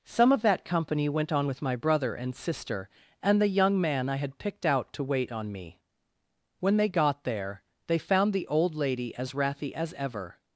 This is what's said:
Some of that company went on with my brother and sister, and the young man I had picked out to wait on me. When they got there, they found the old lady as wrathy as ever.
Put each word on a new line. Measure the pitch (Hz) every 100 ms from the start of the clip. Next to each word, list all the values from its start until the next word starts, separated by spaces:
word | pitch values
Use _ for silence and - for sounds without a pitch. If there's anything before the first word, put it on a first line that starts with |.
Some | - - 240
of | 269
that | 220 185
company | - 175 160 151 147
went | 147 151
on | 147
with | 143 131
my | 135 123
brother | 156 156 131
and | 95 127
sister, | - - 156 - 101 95 _ _ _
and | 196 208
the | 208
young | 190 190 196
man | 165 135 131
I | 139
had | 139 -
picked | 208 -
out | 165 135 -
to | -
wait | 135 135 123
on | 113 107
me. | 98 85 - _ _ _ _ _ _ _ _
When | 185 214
they | 214
got | 170 151 -
there, | - 107 98 101 _ _ -
they | 165
found | - 190 208
the | 196 -
old | 156 175
lady | 151 139 123 123 -
as | 127
wrathy | 135 139 139 143
as | - 160
ever. | - 135 113 87 - _